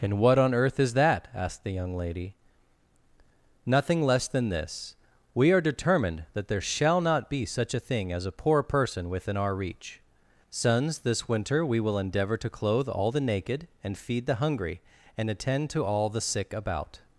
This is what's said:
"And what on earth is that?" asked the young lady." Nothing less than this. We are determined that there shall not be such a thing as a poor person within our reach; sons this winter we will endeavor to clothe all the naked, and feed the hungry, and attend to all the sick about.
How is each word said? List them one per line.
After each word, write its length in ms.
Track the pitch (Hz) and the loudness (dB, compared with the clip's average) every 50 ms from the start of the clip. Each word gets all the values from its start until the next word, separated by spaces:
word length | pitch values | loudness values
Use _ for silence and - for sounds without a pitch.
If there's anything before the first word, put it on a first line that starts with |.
"And 160 | - 101 101 | 0 0 2
what 220 | 101 110 123 131 131 | 4 6 6 6 6
on 140 | 131 131 123 | 6 4 4
earth 260 | 120 131 135 - - | 2 2 2 2 2
is 140 | 135 123 117 | 0 2 4
that?" 340 | 131 143 165 131 90 - - - | 4 4 4 4 0 -4 -10 -6
asked 300 | - 92 90 - - _ | -4 -4 -4 -6 -6 _
the 80 | 101 | -4
young 240 | 95 92 92 90 90 | -4 -2 -4 -4 -4
lady." 380 | 87 87 85 82 90 90 92 - _ _ _ _ _ _ _ _ _ _ _ _ _ _ _ _ _ _ _ _ _ _ _ _ _ _ | -4 -4 -4 -4 -6 -8 -8 -12 _ _ _ _ _ _ _ _ _ _ _ _ _ _ _ _ _ _ _ _ _ _ _ _ _ _
Nothing 360 | 123 127 139 - - 170 165 | 2 2 2 2 2 0 2
less 260 | 151 131 127 127 - | 4 4 2 2 0
than 220 | - - 131 123 107 | 0 -2 0 0 0
this. 460 | 90 78 78 - - - - - - _ _ _ _ _ _ _ _ | 0 -2 -4 -6 -10 -12 -14 -14 -18 _ _ _ _ _ _ _ _
We 160 | 120 131 165 | 4 4 6
are 100 | 190 185 | 6 4
determined 640 | 156 156 139 - - 160 190 170 113 87 82 80 80 - _ | 4 2 -2 0 2 2 2 4 2 0 -2 -4 -10 -8 _
that 140 | 104 101 | -8 -4
there 120 | - 107 98 | -2 -2 -2
shall 400 | - - - - 147 156 175 180 | -2 -4 -2 2 2 2 4 2
not 300 | 170 165 160 143 110 - | 2 2 2 0 0 -2
be 160 | 143 139 113 | -4 -4 -4
such 280 | - - 127 117 - - | -4 -2 -4 -2 -2 -2
a 60 | 120 | -6
thing 320 | - - 135 110 95 90 | -2 -2 -2 -2 -2 -2
as 140 | 87 87 90 | -4 -4 -4
a 60 | 95 | -6
poor 320 | - - - 156 156 147 135 | -8 -2 2 2 4 4 2
person 460 | - - 139 131 - - - 85 87 | 2 0 0 0 0 -2 -6 -4 -4
within 280 | 92 92 - - 101 | -4 -4 -2 -2 -2
our 180 | 101 101 101 98 | 0 0 0 0
reach; 460 | 95 98 85 - _ - - - - _ _ _ _ _ _ _ _ _ _ | -2 -4 -6 -6 _ -14 -18 -18 -18 _ _ _ _ _ _ _ _ _ _
sons 500 | - - - 120 117 120 139 160 156 - | -8 0 2 2 2 4 2 -2 -4 -2
this 300 | - 123 113 - - - | -2 -2 -2 -2 0 -2
winter 360 | 117 107 101 - 139 156 170 | -2 -2 0 0 0 0 2
we 140 | 143 117 117 | 2 0 0
will 200 | 107 107 101 101 | 2 2 0 0
endeavor 360 | 95 95 90 101 98 98 113 | -2 0 0 0 0 0 -2
to 120 | 110 - 117 | -2 -4 -8
clothe 400 | - - 113 104 107 127 139 131 | -6 -2 0 2 2 2 0 -2
all 220 | - - 98 113 | -2 -2 -2 0
the 100 | 123 147 | 0 0
naked, 460 | 139 123 104 98 - - 120 151 165 - _ _ - | 0 0 0 -2 -2 -4 -6 -6 -8 -16 _ _ -8
and 140 | 101 98 | -6 -6
feed 300 | - - - 120 123 123 | -6 -4 -4 -4 -2 0
the 100 | 143 131 | -2 -2
hungry, 460 | 101 143 160 151 117 92 80 82 85 _ _ - _ _ - _ | 0 0 -2 -2 -2 -4 -6 -6 -8 _ _ -20 _ _ -14 _
and 120 | - 110 110 | -4 -4 -4
attend 400 | 107 - - 131 131 139 151 147 | -4 -4 -2 -2 -2 -2 -2 -2
to 120 | - 156 110 | -2 -2 -2
all 260 | 98 104 104 107 107 | 0 0 0 0 0
the 120 | 107 113 | -2 -4
sick 320 | - - - 107 98 _ - | -4 -2 -4 -4 -4 _ -8
about. 480 | 107 104 104 87 76 69 - - - _ _ _ | -8 -4 -4 -4 -4 -6 -8 -12 -20 _ _ _